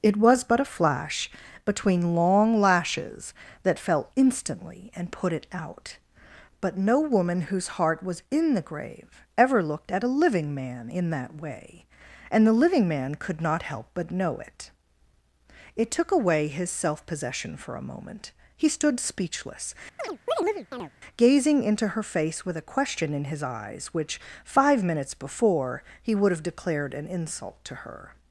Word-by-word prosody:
It 210 -1 +5
was 245 +4 +7
but 235 -1 +3
a 275 - +2
flash - - 0 0.4
between 180 -4 +1
long 205 +6 +5
lashes 185 -3 +2 0.3
that - - +2
fell - - 0
instantly 240 -6 0
and 175 -2 -8
put 185 - -3
it 160 - -4
out; - - -11 0.6
but 190 -2 -3
no 215 +7 +3
woman 185 - +1
whose 185 +2 -4
heart 165 -2 +1
was 180 -2 -7
in 305 -1 +3
the - - -1
grave - - -12 0.3
ever 245 -2 +6
looked 155 -2 -6
at 185 +4 -1
a 250 +3 +1
living 175 - +2
man 125 -3 -9
in 175 +3 -3
that 150 0 -7
way, 155 -1 -13 0.5
and 220 0 +7
the 220 - +6
living 270 - +5
man 145 -2 -3
could 165 0 -7
not 160 +1 0
help - - -9
but 175 -1 -5
know 185 +1 -2
it. - - -15 1.0
It 225 0 -1
took 335 +3 -1
away 165 - +3
his 175 +4 -4
self 155 -4 -2
possession 160 -4 -6
for - - -11
a - - -10
moment; - - -13 0.2
he 315 - +3
stood 295 -5 +1
speechless, 175 -5 -5 1.4
gazing 275 +3 +6
into 210 0 +1
her 220 +2 -3
face 160 -5 -3
with 180 -2 -4
a 160 - -10
question 265 - -1
in 145 0 -4
his 150 +1 -7
eyes 110 -6 -7
which 160 -2 -4 0.3
five 275 -3 +5
minutes 155 -6 -2
before 140 - 0 0.2
he 225 - 0
would 200 -1 +4
have 165 -3 -4
declared 155 -4 -4
an 145 +2 -8
insult 175 -3 -7
to - - -10
her. - - -16
180 Hz, 165 wpm, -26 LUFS, 160-230 Hz, 1.4 s, was